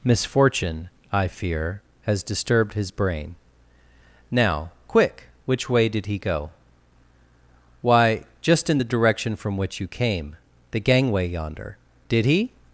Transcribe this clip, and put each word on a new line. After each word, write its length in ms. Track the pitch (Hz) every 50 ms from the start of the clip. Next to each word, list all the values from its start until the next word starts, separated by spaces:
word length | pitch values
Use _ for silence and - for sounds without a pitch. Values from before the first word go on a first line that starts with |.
| -
Misfortune, 840 | 123 117 - - - - 139 139 131 - - - 85 80 80 85 87 _ _ _ _ -
I 140 | 101 95
fear, 560 | 90 - - 104 87 82 78 80 82 95 101 _ _ _ _ _
has 160 | - 104 92 -
disturbed 500 | - 104 - - - 123 113 110 104 -
his 160 | 107 101 90
brain. 460 | _ - 101 92 85 76 73 78 85 - _ _ _ _ _ _ _ _ _ _ _ _ _ _ _ _ _ _
Now 400 | 123 123 117 98 82 76 78 85 - _ _
quick, 420 | - - 226 180 - - - - - _ _ _
which 240 | - 131 127 - -
way 200 | 123 120 113 113
did 180 | 107 107 95
he 100 | 104 104
go?" 320 | 95 - 107 85 76 76 76 - _ _ _ _ _ _ _ _ _ _ _ _ _ _ _ _ _ _ _ _ _ _ _ _ _
"Why 420 | - 120 120 117 117 113 113 - - - _ _
just 280 | - 156 170 156 - -
in 100 | 156 139
the 60 | 127
direction 520 | 113 123 117 117 113 107 - - 117 107
from 200 | - - 107 98
which 240 | 95 98 95 - -
you 80 | 98 87
came, 480 | - - 123 117 101 85 76 73 76 - _ _ _ _ _ _
the 100 | - 113
gangway 480 | 98 - 127 127 135 127 104 95 90 87
yonder." 500 | 87 82 78 78 78 - - - 101 _ _ _ _ _ _ _
"Did 160 | 117 113 107
he? 280 | 127 151 190 226 254 _ - - -